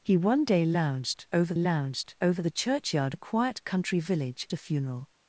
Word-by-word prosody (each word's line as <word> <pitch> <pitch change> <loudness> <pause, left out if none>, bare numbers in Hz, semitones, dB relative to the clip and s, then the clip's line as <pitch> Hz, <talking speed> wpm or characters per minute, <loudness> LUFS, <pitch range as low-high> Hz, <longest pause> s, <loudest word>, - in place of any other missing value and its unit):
He 195 -3 +5
one 235 - +4
day 180 - +4
lounged 150 -7 0
over 175 0 +2
lounged 155 -7 -1
over 180 +1 +2
the 170 -2 0
churchyard 165 - 0
a 165 - -9
quiet 235 +4 -1
country 185 -1 0
village 155 -7 -3
a 180 - -2
funeral. 135 -4 -5
170 Hz, 170 wpm, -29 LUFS, 145-190 Hz, -, He